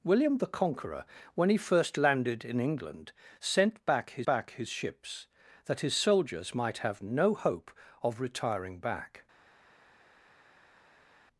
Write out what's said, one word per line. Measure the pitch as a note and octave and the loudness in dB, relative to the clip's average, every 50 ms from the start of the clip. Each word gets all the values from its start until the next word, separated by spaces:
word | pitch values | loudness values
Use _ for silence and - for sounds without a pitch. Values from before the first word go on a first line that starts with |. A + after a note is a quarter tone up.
| _ | _
William | D#3+ F#3+ A#3+ D4+ D4+ C#4+ E3+ | 4 4 4 6 4 2 2
the | F#3+ | 0
Conqueror, | - - - F#3+ E3+ C3+ - - E2+ D2+ C2+ - _ - - - - _ | -4 0 0 0 0 0 -4 -6 -8 -8 -8 -10 _ -20 -20 -20 -8 _
when | - E3+ F#3+ | 2 4 4
he | A3 | 4
first | G3 - - F#3+ E3+ D#3 - - | 2 2 2 2 2 2 2 0
landed | D3 C#3+ C#3+ C#3 C3 B2 B2 A#2 A2+ - | 4 4 4 4 4 2 -2 -2 -4 -6
in | A#2 A#2+ B2 | -4 -2 0
England, | A#2+ C#3+ D#3+ C3+ D#2+ D2+ - D#2+ D#2 - - _ - - - _ | 0 0 -2 -4 -6 -10 -12 -14 -16 -18 -20 _ -20 -20 -20 _
sent | - - - F#3+ G3 A3 - - _ | -6 2 4 4 4 4 2 -2 _
back | - D3 A#2+ - - | 2 2 2 0 -4
his | - - A#2+ | -10 -4 0
back | - C#3 A2+ - - | 0 0 0 -2 -6
his | - - A2+ - | -10 -10 -8 -8
ships, | - - - F2 - _ - - - - - _ _ _ _ - - - _ | -6 -6 -6 -6 -8 _ -16 -14 -14 -14 -16 _ _ _ _ -20 -20 -16 _
that | - C#3 - | -6 -4 -2
his | - C#3 - | -2 -2 0
soldiers | - - G#3+ G#3 F#3+ E3+ B2 F2+ D#2+ F2+ - | 2 4 4 4 4 4 0 -6 -8 -10 -6
might | - B2 A#2+ A2+ A2 - | -4 -2 -2 -2 -4 -2
have | - A2+ G2+ - | -4 -4 -4 -4
no | G2 G2 A#2+ C#3+ F3 G#3+ G#3+ | -6 -4 0 2 2 2 2
hope | - - E3 F#2+ E2+ _ - - - - - - _ | 2 0 -2 -2 -2 _ -18 -20 -20 -20 -20 -12 _
of | - A#2+ A2+ A2+ | -4 -4 -2 -2
retiring | C3 B2 - - - A#2+ G#2+ F#2+ F#2 F#2 F#2 F2 | -6 -6 -4 -4 -2 -2 -2 -2 -4 -8 -12 -6
back. | F2+ A#2+ G#2 D#2 - - - - _ _ _ _ _ _ _ _ _ _ _ _ _ _ _ _ _ _ _ _ _ _ _ _ _ - _ _ _ _ _ _ _ _ _ _ _ _ _ _ _ _ _ | -6 -4 -4 -4 -8 -14 -18 -20 _ _ _ _ _ _ _ _ _ _ _ _ _ _ _ _ _ _ _ _ _ _ _ _ _ -20 _ _ _ _ _ _ _ _ _ _ _ _ _ _ _ _ _